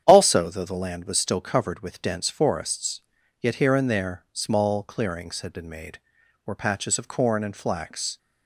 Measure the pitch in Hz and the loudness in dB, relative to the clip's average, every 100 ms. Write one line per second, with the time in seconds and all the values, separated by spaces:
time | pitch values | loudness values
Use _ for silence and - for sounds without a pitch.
0 | - 196 190 98 85 95 87 92 92 87 | 12 10 10 2 0 -6 -6 -6 -6 -6
1 | 87 95 - 95 - 131 104 87 90 - | -4 -2 0 -2 0 -2 0 -8 -10 -8
2 | 101 90 - - 147 82 - - - - | -6 -4 -6 0 0 0 -6 -6 -6 -10
3 | _ _ _ _ 120 - 139 135 131 104 | _ _ _ _ -4 0 2 2 0 -2
4 | 92 90 _ - - 107 104 104 - - | -2 -8 _ -10 0 2 2 0 -6 -4
5 | 107 85 85 - 90 87 82 80 82 - | -4 -4 -10 -10 -10 -12 -12 -12 -14 -18
6 | _ _ _ _ - 101 110 98 - - | _ _ _ _ -12 -4 -2 -2 -4 -6
7 | - - 123 107 104 95 123 87 80 - | -6 0 0 0 -4 -6 -6 -6 -8 -8
8 | - - _ _ | -10 -10 _ _